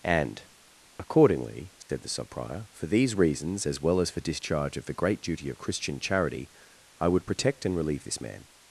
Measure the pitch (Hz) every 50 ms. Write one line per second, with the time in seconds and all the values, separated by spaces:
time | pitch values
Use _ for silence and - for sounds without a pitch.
0 | - 90 104 80 73 57 50 - - - - - - - - - - - - -
1 | - - - 160 156 113 87 67 60 55 53 58 80 98 - - - - 71 62
2 | - - - - 60 - - 71 60 57 69 95 110 - - - - 78 98 113
3 | 135 127 110 98 90 80 71 65 71 82 95 101 - 73 71 65 71 82 87 92
4 | 87 - - 80 - 82 76 - - - 82 73 73 71 - 69 - - 73 -
5 | 82 92 110 - - - 82 - 73 69 62 - - - 92 - - - 71 67
6 | - - 95 95 85 71 62 64 67 - - - - - - - - - - -
7 | 80 85 90 90 - - 95 - - 131 - - - 98 92 85 78 76 73 65
8 | - - - - - 55 50 50 52 - - - - -